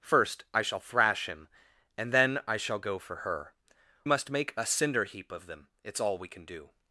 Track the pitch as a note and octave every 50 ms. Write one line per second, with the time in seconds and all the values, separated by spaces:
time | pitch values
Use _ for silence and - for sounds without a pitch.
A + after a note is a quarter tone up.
0 | _ - D#3+ C#3 G#2+ - - - - _ - A2+ G#2+ - G#2+ G2 - - A#2+ A#2+
1 | A2 G#2+ G2+ - - - E2+ D#2 D#2 _ _ - _ _ _ _ _ _ _ -
2 | A2+ A#2+ B2 C3 C3 C3 C3+ C#3 - - A2 G#2+ - - A2 G2+ - G#2+ G2 F#2
3 | - - F2+ - - G2 E2+ D2 D2+ - _ _ _ _ _ _ _ _ _ _
4 | _ D3 C#3+ C#3 - - C#3 C#3+ D3 - - A2+ A#2 - - - D#3 D3 C3+ A#2
5 | G2+ - - G2+ F#2 _ F#2 E2+ - E2+ D#2+ D2+ C#2+ _ _ _ _ G#2+ G2 -
6 | A#2 G#2 G2 F2 F#2 F2+ - - E2+ D#2+ F2+ D#2+ D2 - _ _ _ _